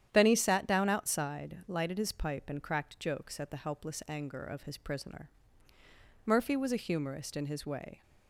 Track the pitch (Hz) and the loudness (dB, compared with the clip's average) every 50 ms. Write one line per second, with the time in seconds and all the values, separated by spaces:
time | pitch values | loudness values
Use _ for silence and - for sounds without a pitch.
0 | _ - - 214 208 220 233 214 - - 185 196 - - 196 190 202 202 202 208 | _ 6 6 8 10 10 8 6 6 4 4 2 4 2 2 4 4 4 2 2
1 | - - - 170 147 139 147 143 147 147 156 - - - 180 170 165 170 180 196 | 0 -2 0 0 0 -2 -2 -6 -8 -10 -12 -12 -10 -4 -2 -2 0 0 0 -2
2 | 220 190 - - - 156 143 131 - - 143 143 - - 165 147 143 - - - | -2 -4 -2 -2 -2 -2 -2 -4 -4 -6 -6 -6 -4 -2 -2 -2 -2 -4 -14 -6
3 | - 170 143 139 - - - - 147 - - 139 - 156 147 - - 156 151 - | -4 -4 -4 -4 -6 -10 -8 -8 -8 -8 -8 -6 -6 -6 -6 -6 -6 -8 -8 -8
4 | - - 151 147 147 135 131 131 147 - 143 139 - 147 143 - _ - 143 135 | -8 -6 -6 -6 -6 -6 -8 -8 -8 -8 -10 -10 -8 -12 -12 -10 _ -6 -6 -6
5 | - - - - 156 - _ - _ - - - - - - - - - - - | -6 -10 -14 -14 -16 -18 _ -20 _ -20 -20 -20 -20 -20 -20 -20 -20 -20 -20 -20
6 | - - - - - 214 214 240 233 - 285 269 269 262 247 226 - - 175 160 | -20 -20 -20 -8 2 4 4 4 6 2 0 0 2 0 0 -2 0 0 -2 0
7 | 143 135 135 151 139 - - 151 147 143 151 143 - 147 143 - - - - - | -2 -4 -6 -8 -10 -6 -6 -4 -4 -4 -4 -6 -4 -6 -6 -6 -6 -10 -14 -16
8 | _ _ - - _ | _ _ -20 -20 _